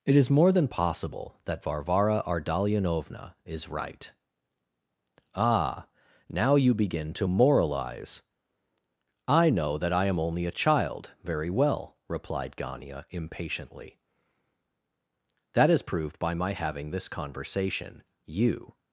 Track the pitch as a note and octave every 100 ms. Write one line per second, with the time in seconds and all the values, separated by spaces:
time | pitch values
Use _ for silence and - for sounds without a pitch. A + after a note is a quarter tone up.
0 | - C#3+ B2+ C#3+ F3+ F#3 D3 - F2 E2
1 | D#2+ G1+ - - - D#2+ D2+ D2+ D#2+ F#2
2 | G#2 G#2+ - F2 D2 E2 G#2 G#2 F#2 E2
3 | D2+ - - _ - D#2+ D#2 D2+ E2 -
4 | - _ _ _ _ _ _ _ _ _
5 | _ _ _ F#2 A#2 A2 C#2+ - - _
6 | _ _ _ E2+ A#2+ C#3+ B2+ G#2+ G#2 E2
7 | D#2 E2 F#2+ F#2 C3+ C3 D#2+ C#2+ B1 A#1+
8 | G1+ - _ _ _ _ _ _ _ _
9 | _ _ - D3+ E3+ G2 D2+ D2+ F2 F2
10 | G2 F2+ E2 E2+ E2+ - D3+ D3 D#2 -
11 | - _ F#2 D#2 E2 G2 D3 F2 - _
12 | _ E2 - D2+ C2+ - C2+ B1 C#2 C2+
13 | - F2 D#2+ - E2 - C#2 C2 - _
14 | _ _ _ _ _ _ _ _ _ _
15 | _ _ _ _ _ - D3+ E3 - E2
16 | D#2 - E2 E2+ F#2 G2 D#2+ C#2+ D2+ F2+
17 | - - D2 C2+ C#2+ G2 F#2+ - G1+ -
18 | _ _ - E2 A#2 C#2+ - _ _